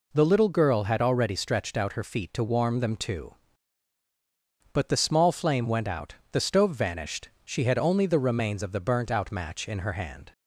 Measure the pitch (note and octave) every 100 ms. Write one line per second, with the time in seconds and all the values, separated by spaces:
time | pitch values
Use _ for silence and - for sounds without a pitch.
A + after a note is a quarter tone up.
0 | _ C#3+ D#3 G#3 G#3+ E3+ D3 A2 G2+ A2
1 | A#2+ B2+ A2+ F#2 - A2 - - G2+ -
2 | G2+ A#2+ F2 - A2 A#2 A#2+ A#2+ A#2+ A2
3 | - F2 - _ _ _ _ _ _ _
4 | _ _ _ _ _ _ _ D3 - B2+
5 | - D#3 F3 - E3+ C3+ A#2 A2+ G#2+ E2
6 | D#2+ - _ C#3+ - F#3+ G#3 B2 G2 E2+
7 | D2+ - - _ - - B2 A#2+ D#3 G3
8 | G3 D#3 B2+ A#2 A2 G2+ G2 G2 F#2 A#2+
9 | A#2+ A2+ F#2 G2 D#2 - - G2+ G2 F#2
10 | E2+ C3 C3 _